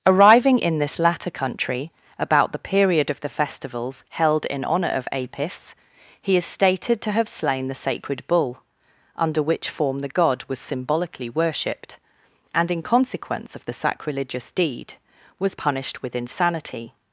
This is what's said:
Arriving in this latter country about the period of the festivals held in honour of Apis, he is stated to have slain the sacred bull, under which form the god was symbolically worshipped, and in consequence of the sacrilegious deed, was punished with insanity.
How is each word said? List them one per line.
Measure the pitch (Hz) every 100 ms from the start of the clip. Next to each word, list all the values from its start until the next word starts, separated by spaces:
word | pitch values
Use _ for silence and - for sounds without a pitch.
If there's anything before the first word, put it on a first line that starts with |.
| -
Arriving | 185 202 233 254 254
in | 170 156
this | 147 -
latter | 170 165 180
country | - 131 - - 127 151 _ _ -
about | 147 147 -
the | -
period | - 196 196 165 143
of | 143
the | 143
festivals | - 147 - 131 120 123 135 _
held | - 160 156
in | - 135
honour | - 175 175
of | - -
Apis, | 135 127 - 160 - - - _ _ - _
he | -
is | 185
stated | - - 190 185 - 233
to | 220
have | 208 226
slain | - 151 135 131
the |
sacred | 135 - 123 - 131
bull, | - 175 135 131 _ _ _ _ _
under | - 160 156
which | 147 165 -
form | - 143 139
the | 139
god | 180 160 127 -
was | 131
symbolically | - 131 127 160 175 - 120
worshipped, | 135 165 - - - - - _ _ _ _ _
and | 165 170
in | 170
consequence | 156 254 262 - - 117 -
of | 117
the | -
sacrilegious | - - - - 135 131 131 -
deed, | - 165 123 - - _ _ - _
was | 196
punished | - 151 135 131 -
with | 123
insanity. | 123 120 - 175 170 - 120 117 _ _